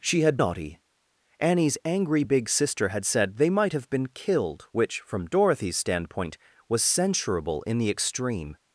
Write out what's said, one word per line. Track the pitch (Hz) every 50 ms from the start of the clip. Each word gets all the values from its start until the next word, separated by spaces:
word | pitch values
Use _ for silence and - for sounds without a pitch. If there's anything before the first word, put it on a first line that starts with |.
| -
She | - - 165
had | 156 156 143
naughty. | 123 139 90 85 92 80 73 80 _ _ _ _ _ _ _ _ _ _ _ _ _
Annie's | - 165 180 175 165 147 127 - _
angry | 160 175 196 196 151 156 151
big | 143 107 139 131 113 -
sister | - - 143 143 - - 107 92
had | 101 104 98
said | - - 120 101 95 98
they | 113 147 170
might | 190 208 214 190
have | 156 143 120 _
been | 139 131 131 127
killed, | _ - - - 190 147 101 82 73 - - _
which, | - 117 113 - - -
from | - - - 98 87
Dorothy's | 82 - 190 208 190 151 - 107 90 82
standpoint, | - - - 90 87 85 - - - 92 82 - _ _ _ _ _ _ _
was | 113 113
censurable | - - - 180 180 196 185 - - - 95 85 76 82 78 73
in | - - 117 120
the | 113 104
extreme. | 98 - - - - - 127 127 117 90 78 73 76 _ _ _